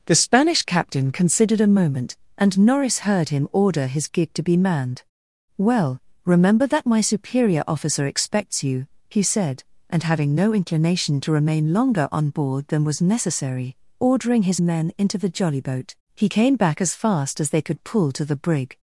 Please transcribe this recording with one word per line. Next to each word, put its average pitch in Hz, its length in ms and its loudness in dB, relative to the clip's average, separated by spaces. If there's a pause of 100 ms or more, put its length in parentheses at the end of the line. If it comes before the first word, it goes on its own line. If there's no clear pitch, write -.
"The 165 80 4
Spanish 302 480 2
captain 139 480 -2
considered 202 500 2
a 214 60 4
moment, 160 500 0 (200)
and 202 180 2
Norris 247 440 2
heard 190 300 0
him 143 220 -2
order 180 360 0
his 143 180 -4
gig - 280 -2
to 156 100 -2
be 175 120 2
manned. 151 460 -2 (560)
"Well, 190 420 0 (240)
remember 190 440 4
that 302 180 -2
my 226 140 2
superior 208 680 0
officer 147 400 -2
expects - 560 -4
you,' 131 240 -4 (240)
he 202 140 0
said, 156 400 -2 (260)
and 160 140 0
having 156 320 0
no 208 180 2
inclination 165 680 0
to 156 100 -2
remain 156 400 2
longer 202 400 0
on 151 180 0
board 139 380 -4
than 151 160 0
was 151 180 -2
necessary, 139 760 -2 (220)
ordering 240 460 2
his 180 180 0
men 165 380 0
into 202 180 -2
the 185 140 -4
jollyboat, 135 640 -4 (200)
he 208 140 0
came 247 300 2
back 170 260 0
as 175 140 -2
fast 165 440 -2
as 151 100 -2
they 160 120 0
could - 220 -8
pull 175 300 0
to 156 100 -4
the 147 120 -2
brig. 139 400 -4 (220)